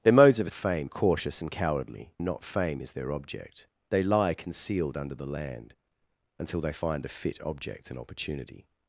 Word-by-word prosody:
Their 110 - +9
modes 135 -2 +11
of 110 - 0
fame 80 -9 -2
are 65 - -10
cautious - - +3
and - - -5
cowardly, 65 - -3
not - - -3
fame 80 -8 -2
is 65 - -9
their 65 +2 -5
object. 70 -1 -9 0.2
They 95 - +3
lie 100 -3 +4
concealed 85 -3 0
under 70 -1 -6
the 70 - -9
land, 70 -2 -8 0.6
until 85 - -2
they 80 -2 -2
find 75 -5 -3
a - - -9
fit - - -5
object 75 -2 -7
and 65 - -10
opportunity. 70 +2 -7
75 Hz, 180 wpm, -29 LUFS, 70-90 Hz, 0.6 s, modes